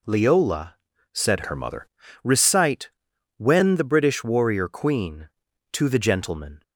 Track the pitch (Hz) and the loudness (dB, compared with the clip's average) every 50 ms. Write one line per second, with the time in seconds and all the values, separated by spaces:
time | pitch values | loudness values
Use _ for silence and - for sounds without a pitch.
0 | _ - 107 107 107 123 165 190 165 107 82 78 78 - _ _ _ _ _ _ | _ -2 0 2 4 4 4 4 2 0 -2 -6 -8 -14 _ _ _ _ _ _
1 | _ _ _ - - 113 101 - - - - 67 62 60 - 58 - _ _ _ | _ _ _ -4 0 0 0 -2 -2 -8 -8 -8 -8 -10 -10 -12 -16 _ _ _
2 | - - - _ _ 117 131 127 - - - 196 175 147 131 _ - - _ _ | -20 -20 -20 _ _ 0 2 2 2 2 2 2 2 2 0 _ -10 -20 _ _
3 | _ _ _ _ _ _ _ _ 107 123 156 185 190 190 190 165 151 123 147 156 | _ _ _ _ _ _ _ _ 2 2 4 4 4 2 2 0 0 0 2 2
4 | 147 143 127 - - 117 117 120 120 113 107 95 92 87 - - - 151 147 120 | 2 2 0 -2 -4 -2 0 0 2 0 0 -2 -2 -4 -6 -4 -2 -2 -2 -2
5 | 95 82 78 78 78 _ _ _ _ _ _ _ _ _ - - 147 139 127 127 | -4 -6 -8 -12 -18 _ _ _ _ _ _ _ _ _ -4 -2 0 0 0 0
6 | 101 113 98 92 - - 85 78 73 73 73 76 _ _ _ | 2 2 0 0 -2 -6 -8 -8 -10 -14 -16 -20 _ _ _